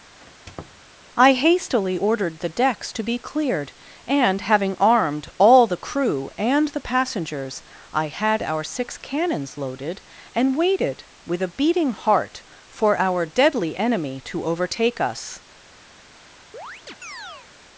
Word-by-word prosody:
I 260 +2 +8
hastily 255 - +2
ordered 195 -5 -1
the 175 - -3
decks 245 +7 -1
to 225 - -5
be 235 +3 -2
cleared, 250 - -3 0.3
and 250 -8 +2
having 200 -2 +2
armed 185 -8 +2
all 240 +5 +9
the 180 -6 -4
crew 170 - -3
and 280 +8 +2
the 295 0 -6
passengers, 180 - -3 0.3
I 155 0 -1
had 215 +7 -1
our 155 0 -3
six 245 +10 -6
cannons 275 - -4
loaded, 140 +6 -8 0.3
and 260 +3 +2
waited, 360 +5 0 0.2
with 175 +2 -4
a 185 - 0
beating 295 - 0
heart, 210 +1 0 0.3
for 210 -2 +2
our 180 -2 +1
deadly 240 - +2
enemy 170 - -2
to - - -7
overtake 180 +8 -1
us. - - -5
215 Hz, 120 wpm, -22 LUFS, 170-260 Hz, 0.3 s, all